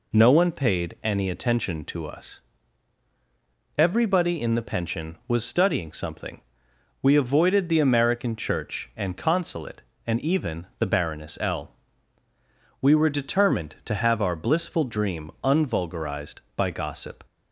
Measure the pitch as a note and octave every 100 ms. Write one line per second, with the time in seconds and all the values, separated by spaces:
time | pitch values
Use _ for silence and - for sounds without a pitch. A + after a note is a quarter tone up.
0 | _ G#2+ A2+ D3+ F3 F3 C3 F2+ E2+ -
1 | A2 G2+ F#2+ F2 B2 A#2+ - D#2+ D2+ E2+
2 | D#2 - - - _ _ _ _ _ _
3 | _ _ _ _ _ _ _ - E3+ G#3
4 | A3+ F#3 F3 F3 A#2 A#2 A2 F#2 F2 F2
5 | D#2+ E2 - A#2+ - - F#3+ C#3 E2 -
6 | E2 D#2+ - - _ _ _ _ _ _
7 | C3+ D3 B2 C#3+ F3+ G3 E3 E3 C#3 A#2+
8 | A#2 A#2+ A#2+ A2+ - E2+ D2+ - - -
9 | G2 F#2 D#3 F3+ - E2+ D2 - _ _
10 | - A#2 D#3 F3+ G2+ D#2+ E2+ _ G2 G2
11 | E2 D#2 D#2 - G2+ E2 D2 _ _ _
12 | _ _ _ _ _ _ _ _ C3+ D3+
13 | D#3 C#3+ C#3 F#3+ G3+ A2 D#2 - - G#2
14 | A#2 A2+ F#2+ E2 A2 E3 - E3 C3 G#2+
15 | G#2 E2+ D#2 - C3 D3+ C#3 G#2+ F2 E2+
16 | D2+ D2 D2 - _ - F#2+ E2+ D2+ D2
17 | - - - _ _